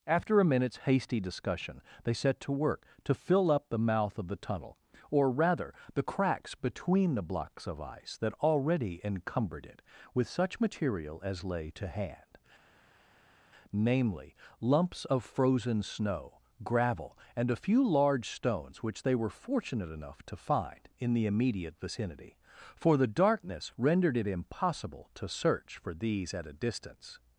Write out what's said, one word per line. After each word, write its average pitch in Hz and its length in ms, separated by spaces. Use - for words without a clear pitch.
After 180 320
a 190 60
minute's 127 320
hasty 131 420
discussion 90 640
they 117 80
set 135 280
to - 100
work 139 360
to 143 100
fill 180 380
up 143 180
the 113 100
mouth 110 380
of 90 120
the 98 60
tunnel, - 440
or 139 180
rather 131 460
the 139 80
cracks - 540
between 175 580
the 107 80
blocks 82 460
of 78 120
ice - 380
that 110 240
already 143 600
encumbered 98 640
it, - 160
with 123 120
such - 320
material 95 640
as 95 200
lay 85 280
to - 160
hand, 90 520
namely 107 640
lumps 147 460
of 127 220
frozen 123 580
snow, 90 560
gravel, 120 560
and 120 160
a 117 60
few 247 280
large 143 440
stones 82 520
which 110 220
they 131 140
were 113 120
fortunate 120 600
enough 76 340
to - 140
find - 500
in 120 160
the 113 140
immediate 101 500
vicinity, - 600
for 165 180
the 131 120
darkness 113 680
rendered 156 380
it 110 120
impossible 95 840
to - 140
search - 500
for - 160
these 95 400
at 85 140
a 73 60
distance. - 680